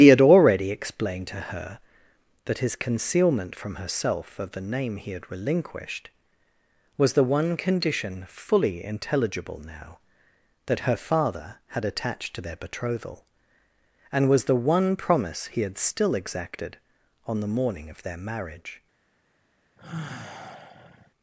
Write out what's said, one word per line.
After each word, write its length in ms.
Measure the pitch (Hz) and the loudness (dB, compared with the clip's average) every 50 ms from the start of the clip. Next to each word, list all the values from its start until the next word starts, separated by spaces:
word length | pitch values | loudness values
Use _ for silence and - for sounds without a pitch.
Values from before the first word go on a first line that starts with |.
He 60 | 147 | 12
had 140 | 143 131 123 | 12 12 12
already 500 | 135 139 175 196 165 123 98 95 98 95 | 10 10 10 10 10 8 6 4 0 -4
explained 560 | 104 - - - - - 113 98 92 92 92 | -6 -6 -8 -12 -6 -6 -6 -4 -4 -6 -8
to 120 | - - 98 | -10 -10 -10
her 400 | 92 - - 87 85 87 101 - _ _ _ _ _ _ _ _ _ _ _ _ _ | -10 -10 -10 -10 -10 -10 -14 -16 _ _ _ _ _ _ _ _ _ _ _ _ _
that 120 | - 113 | -6 -4
his 180 | - 131 120 - | -2 -2 -4 -4
concealment 800 | _ - 123 120 113 - - - 175 180 175 147 104 92 92 - | _ -4 -4 -2 -2 -2 0 2 4 4 4 4 2 -2 -6 -10
from 200 | - - 107 90 | -12 -10 -10 -10
herself 640 | 95 98 82 - - - 131 98 82 76 - - - | -8 -8 -6 -6 -2 -2 -2 -2 -2 -6 -12 -10 -10
of 140 | 101 92 - | -10 -8 -8
the 140 | 95 95 | -10 -8
name 300 | 98 117 135 135 120 104 | -6 -4 -4 -4 -4 -6
he 140 | 95 - 107 | -8 -8 -10
had 180 | 95 87 - - | -10 -10 -10 -10
relinquished, 800 | - 92 101 131 160 175 151 - - - - - - - _ - _ _ _ _ _ _ _ _ _ _ _ _ _ _ _ _ _ | -10 -6 -4 -2 -2 -2 -2 -6 -12 -14 -12 -10 -12 -14 _ -18 _ _ _ _ _ _ _ _ _ _ _ _ _ _ _ _ _
was 160 | - 143 131 - | 2 2 4 4
the 100 | 147 135 | 2 2
one 320 | 123 139 147 160 170 170 | 4 2 0 0 0 -2
condition 720 | - - 185 190 180 170 165 139 - - 101 92 95 92 | -2 0 0 0 0 0 -2 -2 -4 -6 -8 -8 -10 -12
fully 560 | - - - - - 214 202 156 107 87 85 - | -14 -18 -20 -2 0 2 2 2 2 -2 -4 -8
intelligible 760 | 101 107 107 - - - 143 120 101 - 90 82 - 82 78 | -8 -8 -8 -4 -2 0 0 0 0 -2 -6 -8 -8 -12 -12
now 400 | 76 80 80 76 76 85 87 _ _ _ _ _ _ _ _ _ _ _ _ _ _ | -14 -16 -16 -16 -18 -20 -20 _ _ _ _ _ _ _ _ _ _ _ _ _ _
that 240 | - 123 - - 131 | -4 -4 -2 0 -2
her 80 | 117 | -2
father 600 | - - - 160 160 151 120 90 82 76 98 - - _ | -2 0 0 0 2 2 0 -2 -6 -14 -14 -18 -20 _
had 180 | _ - 127 107 | _ -6 -4 -4
attached 500 | 101 - - - 123 - - - - - | -4 -4 -4 -6 -6 -6 -6 -12 -12 -10
to 60 | - | -10
their 140 | 90 85 85 | -10 -10 -10
betrothal, 720 | - - 87 - - - 120 120 113 - - - - _ _ _ _ _ _ _ _ _ _ _ _ _ _ _ _ _ _ | -10 -12 -12 -10 -6 -4 -4 -4 -6 -8 -12 -16 -16 _ _ _ _ _ _ _ _ _ _ _ _ _ _ _ _ _ _
and 160 | - 139 139 | 0 2 4
was 180 | 135 139 127 - | 4 4 4 4
the 100 | - 135 | 2 0
one 400 | 123 117 139 165 185 190 190 190 | 2 2 2 2 2 2 0 0
promise 500 | - - - 175 147 101 82 - - - | -2 2 2 2 2 2 -2 -6 -10 -12
he 160 | - - 123 | -6 -4 -4
had 160 | 107 95 95 | -4 -2 -4
still 380 | - - - - - 214 196 131 | -4 -4 -4 0 0 0 0 0
exacted 640 | 98 92 - - 90 85 - - - 85 87 - _ _ _ _ _ _ _ _ _ _ | -2 -4 -6 -8 -8 -10 -10 -10 -10 -10 -12 -12 _ _ _ _ _ _ _ _ _ _
on 120 | - 113 107 | -6 -6 -4
the 80 | 104 | -4
morning 400 | 101 107 123 131 123 101 78 76 | -2 -2 -2 -2 -2 -4 -6 -12
of 140 | 78 78 - | -16 -18 -12
their 160 | - 92 85 | -12 -10 -10
marriage. 640 | 85 95 107 113 113 95 82 78 80 _ - - - _ _ _ _ _ _ _ _ _ _ _ _ _ _ _ _ _ _ _ _ - - 165 160 156 139 131 123 113 107 - - - - - - - - - - - - - _ - _ _ _ | -10 -10 -10 -8 -8 -8 -10 -12 -14 _ -18 -20 -20 _ _ _ _ _ _ _ _ _ _ _ _ _ _ _ _ _ _ _ _ -18 -12 -10 -10 -10 -10 -12 -14 -14 -16 -16 -18 -18 -18 -20 -20 -20 -20 -20 -20 -20 -20 -20 _ -20 _ _ _